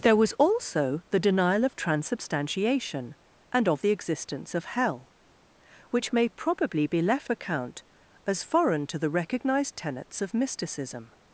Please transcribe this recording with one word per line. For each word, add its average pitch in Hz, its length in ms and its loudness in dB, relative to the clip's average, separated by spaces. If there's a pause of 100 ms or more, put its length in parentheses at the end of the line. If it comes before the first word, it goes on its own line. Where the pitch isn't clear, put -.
There 220 140 6
was 214 180 4
also 175 760 2
the 196 80 2
denial 190 440 4
of 262 120 -2
transubstantiation 151 1400 -2 (360)
and 247 180 2
of 151 140 0
the 202 100 2
existence - 640 -4
of 170 100 -2
hell, 165 520 -4 (720)
which 240 220 -2
may 233 160 4
probably 208 580 -2
be 165 160 0
left 240 300 0
account 147 520 -4 (440)
as 196 160 -2
foreign 190 460 2
to 160 100 -6
the 151 100 0
recognized 262 680 0
tenets - 460 -8
of 196 140 -4
mysticism. 135 800 -4 (180)